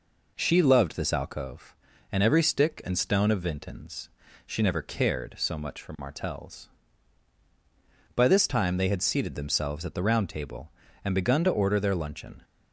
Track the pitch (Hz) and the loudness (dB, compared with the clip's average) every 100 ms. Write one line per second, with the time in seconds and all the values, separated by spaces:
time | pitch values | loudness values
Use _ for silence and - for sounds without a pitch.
0 | _ _ _ - - 175 151 127 87 - | _ _ _ -8 2 4 8 6 6 0
1 | 78 73 69 - 67 67 - _ _ _ | -2 -2 -2 -6 -8 -10 -18 _ _ _
2 | _ 98 147 160 160 - 160 - - 92 | _ 2 4 4 2 2 0 0 -6 -4
3 | - 98 104 104 87 73 - 62 - - | 0 2 2 2 -2 -4 -8 -12 -12 -14
4 | - _ - - - - 104 82 - - | -16 _ -20 -20 -8 0 2 0 -4 0
5 | 123 65 60 - - 78 73 - - 80 | 0 0 -6 -6 -6 -4 -6 -8 -14 -10
6 | 71 - 90 71 85 - - _ _ _ | -10 -6 -6 -6 -12 -18 -20 _ _ _
7 | _ _ _ _ _ _ _ _ _ _ | _ _ _ _ _ _ _ _ _ _
8 | _ - 127 196 - 123 92 90 95 98 | _ 2 4 4 4 2 2 2 0 0
9 | - 147 95 71 73 - 71 76 82 - | -2 -2 -4 -6 -4 -2 -2 -4 -6 -2
10 | 98 117 - 78 71 60 - _ - - | 0 2 0 -4 -6 -8 -14 _ -20 -8
11 | 101 95 92 143 175 107 98 104 101 92 | -2 0 2 2 2 2 2 2 2 0
12 | 76 73 55 - - _ _ | -2 -8 -12 -16 -20 _ _